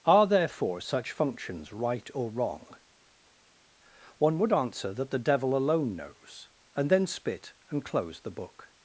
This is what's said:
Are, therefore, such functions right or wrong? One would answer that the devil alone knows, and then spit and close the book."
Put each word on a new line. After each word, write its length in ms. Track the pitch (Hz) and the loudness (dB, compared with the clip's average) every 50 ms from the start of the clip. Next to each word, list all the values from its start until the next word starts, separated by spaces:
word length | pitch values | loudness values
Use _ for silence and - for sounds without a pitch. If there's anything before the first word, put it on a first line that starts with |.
| _ | _
Are, 220 | 165 180 208 214 | 8 8 8 8
therefore, 560 | 185 202 190 170 147 - - 139 98 87 87 | 6 6 4 4 2 -2 -2 -2 -2 -2 -4
such 300 | - - - 131 123 - | -4 -2 -2 -2 -2 -4
functions 600 | - - 156 139 117 - - - 92 80 76 - | -2 0 0 0 0 -6 -8 -8 -8 -10 -10 -10
right 380 | 104 107 120 120 123 117 - - - | -6 -4 -2 -2 -2 -4 -6 -8 -4
or 160 | 143 123 113 | -4 -4 -4
wrong? 440 | 107 120 123 101 76 - - - - - _ _ _ _ _ _ _ _ _ _ _ _ _ _ _ _ _ _ _ _ _ - - - - - - | -2 -2 -2 -2 -2 -8 -12 -20 -20 -20 _ _ _ _ _ _ _ _ _ _ _ _ _ _ _ _ _ _ _ _ _ -20 -20 -20 -20 -20 -2
One 220 | _ 151 156 160 160 | _ 2 2 4 2
would 160 | 208 220 220 | 2 2 2
answer 400 | 156 131 117 - - - 98 | 2 0 -2 -6 -6 -8 -6
that 180 | 98 113 135 135 | -4 -4 -4 -4
the 80 | - 131 | -4 -2
devil 380 | 113 151 143 127 131 127 135 | 2 2 2 2 2 0 0
alone 400 | 135 135 143 160 165 147 117 95 | 2 2 2 2 2 0 -2 -4
knows, 520 | 82 73 73 - _ - - - - - - _ _ _ _ _ | -6 -10 -12 -16 _ -20 -20 -20 -20 -20 -20 _ _ _ _ _
and 120 | 143 143 147 | -2 2 4
then 200 | 185 190 190 - | 4 4 2 0
spit 460 | - - _ - 98 82 - - - _ _ _ | -4 -6 _ -6 -6 -6 -10 -18 -20 _ _ _
and 140 | 151 143 135 | -6 -6 -4
close 360 | - - 131 92 82 80 - | 0 -2 -2 -2 -2 -10 -10
the 100 | - 107 | -12 -10
book." 400 | 85 - 92 - _ - - - _ _ | -10 -8 -12 -12 _ -20 -20 -20 _ _